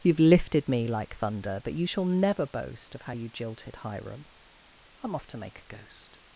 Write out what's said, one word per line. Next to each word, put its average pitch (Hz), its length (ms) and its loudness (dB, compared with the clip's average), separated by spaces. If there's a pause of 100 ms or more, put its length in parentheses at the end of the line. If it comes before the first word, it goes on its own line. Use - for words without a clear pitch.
You've 160 160 6
lifted 160 480 8
me 120 200 2
like 110 280 -4
thunder, 101 480 -4
but - 100 -6
you 165 120 0
shall 185 220 -2
never 185 400 2
boast 123 500 -10
Of - 80 -14
how 123 100 -8
you 117 160 -6
jilted 113 480 -10
Hiram 107 500 -10 (760)
I'm 208 140 -4
off 143 140 -8
to - 100 -12
make - 300 -14
a - 80 -16
ghost!" - 420 -14 (160)